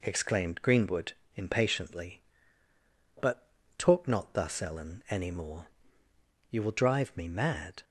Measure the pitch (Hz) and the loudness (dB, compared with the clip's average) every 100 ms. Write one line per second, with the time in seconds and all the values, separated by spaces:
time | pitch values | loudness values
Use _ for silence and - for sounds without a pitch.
0 | - - - 104 87 85 - 123 98 87 | -2 -4 0 0 0 -2 4 4 4 -2
1 | - - _ - 92 - 113 - 87 87 | -4 -14 _ -10 -2 2 2 0 -6 -10
2 | 90 - _ _ _ _ _ _ _ _ | -12 -14 _ _ _ _ _ _ _ _
3 | _ - 135 - _ _ _ - - 175 | _ -2 -2 -2 _ _ _ 2 4 6
4 | 151 107 - - 80 - 87 80 78 90 | 4 0 0 -2 -2 -4 -6 -6 -10 -12
5 | - 101 90 87 78 80 - _ _ _ | -4 -4 -2 -6 -8 -10 -14 _ _ _
6 | _ _ _ _ _ 113 107 - 127 135 | _ _ _ _ _ -2 -2 4 4 4
7 | 135 - 85 87 151 78 82 - - | -2 -4 -6 0 0 -2 -8 -14 -20